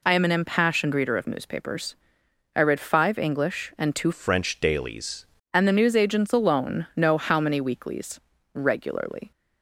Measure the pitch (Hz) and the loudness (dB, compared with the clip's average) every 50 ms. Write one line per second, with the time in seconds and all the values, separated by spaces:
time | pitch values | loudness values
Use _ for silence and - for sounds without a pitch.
0 | _ 180 180 180 180 170 170 170 170 - - - 170 165 160 - - 151 135 139 | _ 4 4 4 4 2 2 0 -2 0 0 2 2 2 0 0 -2 0 0 0
1 | 135 127 117 95 - - - - - _ - - - - 98 95 - - - _ | 0 0 -2 -2 -2 -4 -8 -10 -10 _ -10 -8 -8 -8 -8 -8 -10 -12 -14 _
2 | _ _ _ _ _ _ _ _ _ _ _ - 151 151 147 139 - - - 160 | _ _ _ _ _ _ _ _ _ _ _ 0 2 2 2 0 0 0 2 2
3 | 156 196 214 - 151 156 143 143 143 175 - - - - - - 156 151 143 - | 2 2 0 -2 -2 -2 0 0 -2 -2 -4 -8 -12 -12 -8 -4 -4 -2 -2 0
4 | - 165 - - - - 90 92 92 - - _ - 78 78 73 62 62 55 55 | -2 -2 -4 -2 -2 0 0 0 0 -2 -4 _ 0 0 0 0 -4 -6 -10 -10
5 | - - - - - _ _ _ _ _ - 180 190 196 196 202 226 240 226 226 | -10 -12 -12 -12 -16 _ _ _ _ _ 0 2 4 4 4 4 4 4 4 2
6 | 208 208 214 208 214 - - 240 220 180 147 135 127 - - 165 165 - _ - | 2 2 2 0 0 2 0 2 4 4 2 2 0 -2 -4 -6 -6 -6 _ 2
7 | 165 160 156 151 - - 165 156 151 151 147 143 135 131 123 _ - - - - | 2 4 2 2 2 0 0 2 2 0 0 0 -2 -2 -4 _ -6 -8 -8 -8
8 | - - - - _ _ _ _ _ _ _ - 135 139 110 - - - - 50 | -10 -12 -14 -16 _ _ _ _ _ _ _ -2 0 0 0 0 -4 -6 -6 -6
9 | 50 50 - - - - _ _ _ _ _ _ | -6 -6 -10 -12 -14 -16 _ _ _ _ _ _